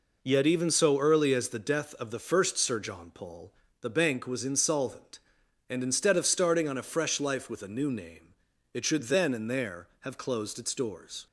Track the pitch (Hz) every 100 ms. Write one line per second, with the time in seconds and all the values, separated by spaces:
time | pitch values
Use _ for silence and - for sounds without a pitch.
0 | _ _ 131 135 143 170 170 - 160 139
1 | 147 156 147 131 120 120 107 147 143 -
2 | 117 113 - 180 185 - - 113 107 92
3 | 85 - 92 85 85 _ _ _ 120 107
4 | 165 127 127 123 127 139 - 151 123 -
5 | _ - _ _ _ _ _ 127 127 127
6 | 202 175 - - 175 170 151 131 - 165
7 | 151 - 143 131 - 110 98 110 147 117
8 | 82 82 - _ _ _ _ 123 - 156
9 | 120 190 165 117 110 131 110 87 87 _
10 | 139 131 - 117 107 - 117 - 117 82
11 | - - -